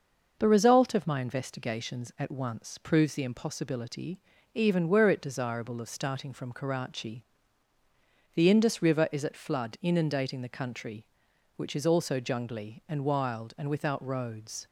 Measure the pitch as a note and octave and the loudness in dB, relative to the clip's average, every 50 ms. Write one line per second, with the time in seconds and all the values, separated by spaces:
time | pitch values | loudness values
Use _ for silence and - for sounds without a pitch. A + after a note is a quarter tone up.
0 | _ _ _ _ _ _ _ _ A3 G#3+ G#3+ G#3 F#3+ A#3+ B3 B3+ B3+ - - G3+ | _ _ _ _ _ _ _ _ 6 6 6 8 8 8 8 8 6 4 0 -2
1 | - E3 D3 C3 B2+ A#2+ - C3 B2 - - - - B2+ A2+ A2+ A2+ - - B2 | 0 0 -2 -2 -2 -2 -4 -6 -6 -6 -14 -8 -6 -4 -4 -4 -6 -8 -8 -8
2 | A#2+ - _ - C#3+ - D3 C3 C3 A#2+ A2 G#2+ - - - - _ - E3+ D#3 | -8 -10 _ -8 -8 -6 -4 -4 -4 -4 -6 -8 -12 -14 -18 -16 _ 4 4 6
3 | D#3 C#3+ - - C3+ B2 A#2+ - - D#3 - - C#3+ - C3+ A#2+ A#2 A#2 - - | 6 4 2 -4 -6 -6 -6 -6 -8 -8 -6 -6 -6 -6 -6 -6 -6 -10 -10 -10
4 | C3 D3+ F#3 - _ _ _ _ _ _ _ A#3 A3 G#3+ F3+ F3+ E3+ D#3+ F#3+ G#3+ | -8 -10 -10 -12 _ _ _ _ _ _ _ 2 2 4 4 4 2 4 4 6
5 | A3 G3+ D#3+ - - D3 B2 C#3 B2+ A#2+ A#2 A#2 A#2 A#2 A#2+ A#2 A2+ - - - | 6 6 4 2 -2 -8 -4 -4 -4 -2 -2 -4 -6 -6 -8 -8 -8 -10 -8 -6
6 | - C#3+ C3+ C3 - C#3 B2 - C3+ B2 A#2+ - C#3 C3+ C3+ C3 B2+ - - - | -4 -4 -4 -6 -8 -12 -12 -10 -10 -10 -8 -8 -6 -4 -4 -4 -4 -8 -10 -10
7 | - A#2 A2 B2 _ _ _ _ _ _ _ _ _ _ _ _ _ _ _ _ | -10 -10 -10 -12 _ _ _ _ _ _ _ _ _ _ _ _ _ _ _ _
8 | _ _ _ _ _ _ _ E3+ E3 F3+ G#3 A3 A3 A3+ - - E3+ E3 D#3 D3+ | _ _ _ _ _ _ _ 4 6 8 8 6 6 4 0 2 2 2 4 4
9 | D#3+ - - C#3+ C3+ - - - - - D#3 C3 A#2 A2+ - - - F3 F3 E3+ | 2 0 0 -4 -4 -6 -8 -10 -6 -4 -4 -4 -4 -6 -10 -4 -2 0 2 2
10 | D#3+ D3+ C#3+ C#3 C3+ C3 - C3 B2 A#2+ - - C3+ B2+ A#2 - - B2 G#2+ A2 | 2 0 0 -2 -4 -4 -6 -8 -10 -10 -6 -6 -6 -6 -6 -10 -10 -10 -12 -12
11 | _ _ _ _ _ _ _ _ _ _ _ - - F3+ - D3+ C3 E3 E3 F3 | _ _ _ _ _ _ _ _ _ _ _ -10 -8 -6 -6 0 2 4 4 4
12 | - - C#3+ C3 A#2+ - C3 A#2+ A#2+ A#2 B2 A2 G#2 G#2+ A2+ - _ - D#3 D3 | 2 0 -4 -4 -2 -2 -4 -4 -4 -6 -8 -8 -8 -10 -14 -16 _ -6 -6 -2
13 | C3+ C#3+ C#3+ C#3 C3+ B2 A#2 A2 A2+ A2+ - - D3+ C#3+ D3+ D3 - D3+ C#3 - | 0 0 0 0 0 -2 -4 -6 -10 -14 -10 -8 -4 -4 -4 -2 -2 -2 -2 -4
14 | C3+ C3 C3+ C3 B2 A#2 A2 A2 A2 A2 - - - _ | -4 -6 -4 -4 -4 -6 -8 -12 -12 -12 -12 -14 -12 _